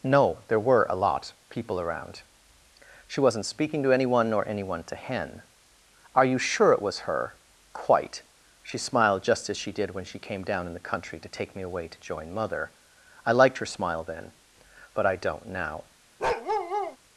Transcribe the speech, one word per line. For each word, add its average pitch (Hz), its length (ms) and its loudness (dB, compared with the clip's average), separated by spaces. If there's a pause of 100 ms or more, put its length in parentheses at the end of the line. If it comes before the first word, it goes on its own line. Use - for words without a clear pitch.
No, 131 420 4
there 110 140 2
were 117 280 6
a - 60 -2
lot 92 400 0 (160)
people 107 300 -4
around. 85 420 -6 (840)
She - 120 -6
wasn't 110 280 4
speaking 156 340 -4
to 135 100 4
anyone 123 380 4
nor 107 180 0
anyone 95 360 -6
to - 120 -10
hen" 80 460 -8 (720)
"Are 131 120 6
you 127 120 2
sure 180 340 4
it 101 120 4
was - 220 -4
her?". 67 300 -4 (380)
"Quite; - 480 2 (400)
she - 160 -10
smiled 104 460 2
just - 260 0
as 98 80 -4
she - 160 -8
did 95 200 -4
when 95 120 -8
she - 160 -14
came 95 240 -8
down 90 240 -4
in 85 60 -10
the - 160 -12
country - 300 -6
to - 100 -16
take - 260 -8
me 98 60 -8
away 90 260 -8
to - 140 -18
join 82 320 -10
mother. 90 400 -6 (500)
I 117 80 0
liked 127 280 6
her 110 60 -4
smile 85 380 -4
then, 80 300 -12 (600)
but 104 120 0
I 95 100 2
don't 90 300 -4
now. 82 400 -8 (1300)